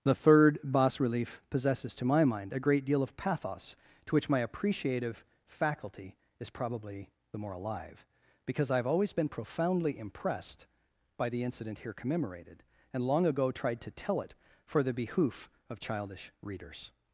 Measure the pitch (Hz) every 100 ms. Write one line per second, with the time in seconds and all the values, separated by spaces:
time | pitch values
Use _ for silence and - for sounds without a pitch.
0 | 139 131 160 151 151 147 143 135 131 -
1 | 127 120 117 - _ 135 135 127 120 -
2 | 123 151 147 107 98 131 143 143 131 143
3 | 131 - 202 165 - 92 - - _ _
4 | - 151 - 135 117 - 208 196 139 123
5 | 120 110 _ _ _ - 156 156 101 -
6 | 95 - _ _ 113 - 120 117 104 98
7 | 98 _ _ 107 104 90 101 98 82 82
8 | _ _ _ _ - 135 135 127 120 170
9 | 208 - 151 - 110 - 170 180 160 123
10 | 104 - 185 104 - - - _ _ _
11 | _ - 120 120 123 - 110 101 120 -
12 | 123 170 117 87 85 87 _ _ _ 131
13 | 123 151 175 139 131 - 131 117 - -
14 | - 180 90 - _ _ _ 156 131 120
15 | 117 - 127 - - _ _ 113 - 107
16 | 101 92 - _ 101 92 76 - - _
17 | _